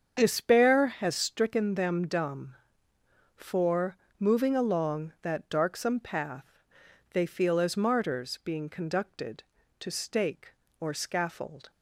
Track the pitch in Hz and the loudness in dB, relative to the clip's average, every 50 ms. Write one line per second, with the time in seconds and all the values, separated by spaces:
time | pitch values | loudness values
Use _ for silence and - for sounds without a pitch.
0 | _ _ _ - 240 202 - - - - 233 233 240 254 262 269 277 254 - - | _ _ _ 2 2 2 2 -2 2 4 6 8 8 6 6 4 4 0 -2 -2
1 | 208 175 147 - - - _ - 220 220 - 226 208 208 196 190 185 180 175 175 | -2 -2 -2 -2 -4 -6 _ -2 -2 0 0 -2 0 0 0 0 0 0 0 -2
2 | 175 151 180 170 160 143 139 135 131 135 127 _ _ _ _ _ _ _ _ _ | -2 -2 -2 -2 -2 -4 -6 -10 -12 -14 -16 _ _ _ _ _ _ _ _ _
3 | _ _ _ _ _ _ _ _ - - - 185 175 175 170 175 180 190 - _ | _ _ _ _ _ _ _ _ -12 -4 0 2 2 2 2 2 0 -2 -6 _
4 | _ _ _ _ 202 202 226 233 262 269 269 262 247 226 185 165 160 156 151 156 | _ _ _ _ 2 2 4 4 4 2 2 2 2 2 2 0 0 0 -2 -4
5 | 156 160 - _ - 170 160 147 - _ - 156 160 180 - - - 233 247 240 | -6 -10 -14 _ -4 -4 -4 -4 -4 _ 2 2 2 2 0 -4 -2 -2 -2 -2
6 | - - - 160 147 147 127 139 - _ _ _ _ _ _ - - - - _ | -4 -4 -4 -4 -4 -4 -8 -14 -14 _ _ _ _ _ _ -20 -20 -20 -20 _
7 | _ _ - 185 175 170 - - 185 175 170 170 175 175 - 202 202 226 254 247 | _ _ -2 -2 -2 -2 0 0 2 2 2 2 0 0 0 0 0 2 2 2
8 | 214 170 131 127 123 - - - _ 175 165 156 151 151 - - 170 160 170 185 | 0 -2 -4 -4 -6 -8 -12 -8 _ -6 -6 -6 -6 -8 -8 -8 -4 -2 -2 -2
9 | 202 _ _ - 139 117 110 - _ _ _ _ _ _ _ _ - 185 - - | -2 _ _ -10 -10 -10 -10 -12 _ _ _ _ _ _ _ _ -10 -8 -8 -8
10 | - - - 226 202 156 135 _ - - _ _ _ _ _ _ 165 156 147 - | -10 -4 -2 0 0 0 -4 _ -20 -20 _ _ _ _ _ _ -6 -6 -6 -6
11 | - - - 180 175 170 - - - 147 156 147 - - _ _ | -8 -4 -2 -2 -2 -4 -6 -10 -12 -12 -12 -18 -20 -20 _ _